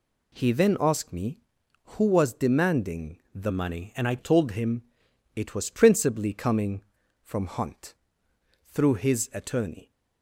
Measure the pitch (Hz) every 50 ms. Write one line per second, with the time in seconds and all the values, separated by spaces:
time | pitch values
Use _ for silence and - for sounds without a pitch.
0 | _ _ _ _ _ _ _ - 123 120 117 131 185 208 175 - 143 156 156 -
1 | - _ - 85 95 117 160 _ _ _ _ _ _ _ _ _ _ - - -
2 | 214 214 185 175 151 127 - _ 131 123 127 143 170 185 170 127 92 92 82 82
3 | 80 78 87 _ _ _ _ 101 95 107 95 90 90 87 85 87 92 - _ -
4 | 120 120 127 127 _ - 156 170 160 120 92 123 117 113 117 120 - _ _ _
5 | _ _ _ _ _ _ _ 110 107 - - 107 - - _ - 226 226 202 -
6 | - 143 113 110 101 104 98 - - 127 113 107 104 101 98 95 _ _ _ _
7 | _ _ _ _ _ - - 107 95 90 - - 104 76 - _ - - _ _
8 | _ _ _ _ _ _ _ _ _ _ _ _ _ _ - - 143 147 127 95
9 | - 135 131 117 - - - 101 - - - 123 107 85 80 - - _ _ _
10 | _ _ _ _